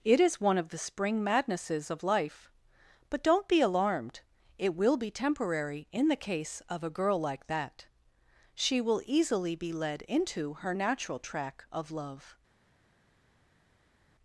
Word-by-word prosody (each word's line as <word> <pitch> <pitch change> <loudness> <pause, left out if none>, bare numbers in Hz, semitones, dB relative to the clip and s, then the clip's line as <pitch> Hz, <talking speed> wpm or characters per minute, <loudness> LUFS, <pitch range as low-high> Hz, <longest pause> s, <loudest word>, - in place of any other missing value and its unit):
It 235 +4 +7
is 355 -9 +5
one 200 -2 +5
of 170 -2 -1
the 165 - -9
spring 205 +5 -1
madnesses 185 - 0
of 165 +1 -6
life; 185 -5 0 0.6
but 290 - -4
don't 350 +5 +5
be 350 -6 +6
alarmed, 185 - +1 0.4
it 190 -2 0
will 225 - +4
be 225 -3 -5
temporary 165 - -2
in 255 - +2
the 300 - +5
case 165 -10 -5
of 175 -1 -6
a 165 - -2
girl 190 +4 +1
like 140 -4 -4
that. 155 -4 -4 0.7
She 255 -2 +3
will 225 -2 +2
easily 230 - +2
be 170 0 -6
led 155 -2 -4
into 205 - -1
her 180 +3 -4
natural 195 - -1
track 135 -2 -7
of 160 0 -6
love. 145 -3 -10
185 Hz, 150 wpm, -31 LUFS, 155-235 Hz, 0.7 s, It